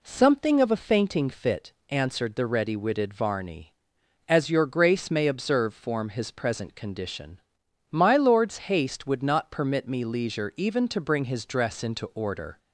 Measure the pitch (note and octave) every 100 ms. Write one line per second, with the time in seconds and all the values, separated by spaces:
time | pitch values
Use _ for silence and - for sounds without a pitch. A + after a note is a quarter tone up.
0 | - - C4+ C#4 D#4 C#4+ B3 A3 - G#3+
1 | G3+ E3+ C3+ - B2+ F#2+ - _ _ C#3
2 | C3 - A#2 G#2+ A#2+ A#2 G#2+ G#2 G#2+ G#2+
3 | G2+ F#2+ G#2+ G2 F2+ D#2+ D#2+ _ _ _
4 | _ _ - E3 C#3+ D#3+ D3 D#3 E3+ F#3+
5 | - D#3 D3+ C3 - C3+ A2 - - A2+
6 | A2 G2+ A2 - B2 A2+ F#2 - G#2 F#2+
7 | F2+ - D2+ F2+ _ _ _ _ _ D#3
8 | F#3 C#4 C4+ A3+ A3+ - - F#3+ C3 -
9 | C#3 C3 C#3 D3+ - - C3+ C#3 - B2+
10 | A2+ A#2+ A#2 A2 G#2 - G3+ A3+ B3 G3
11 | D3 D3+ B2+ B2+ - C3 A#2 - A2+ A2+
12 | A2 - G#2 F#2 D#2+ - _